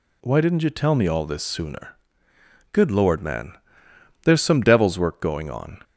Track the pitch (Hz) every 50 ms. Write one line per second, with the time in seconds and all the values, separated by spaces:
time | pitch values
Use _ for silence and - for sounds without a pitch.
0 | _ _ _ _ - 120 131 151 156 170 175 165 160 151 - - - 151 156 127
1 | 98 85 80 80 76 76 73 73 - - - - 82 76 - - - - _ _
2 | _ _ _ _ _ _ _ _ _ _ _ _ _ _ - 208 208 147 98 101
3 | 101 92 82 76 82 78 64 57 60 - - _ _ _ _ _ _ _ _ -
4 | _ _ _ _ _ 165 165 156 - - 165 139 101 113 117 117 110 95 85 90
5 | 87 82 - _ - 82 76 73 78 73 60 55 50 80 87 - - _ _